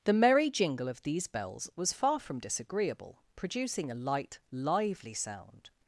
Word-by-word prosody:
The 205 Hz, -, +6 dB
merry 260 Hz, +7 st, +8 dB
jingle 145 Hz, -, +1 dB
of 125 Hz, -1 st, -7 dB
these 165 Hz, +5 st, -1 dB
bells 100 Hz, -5 st, -6 dB
was 180 Hz, +1 st, +2 dB
far 285 Hz, +2 st, +2 dB
from 135 Hz, -, -8 dB
disagreeable, 190 Hz, -, -3 dB, 0.2 s
producing 200 Hz, -, -3 dB
a -, -, -6 dB
light, 140 Hz, +2 st, -3 dB
lively 150 Hz, -, -1 dB
sound. 100 Hz, -4 st, -7 dB
165 Hz, 155 wpm, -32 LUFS, 125-210 Hz, 0.2 s, merry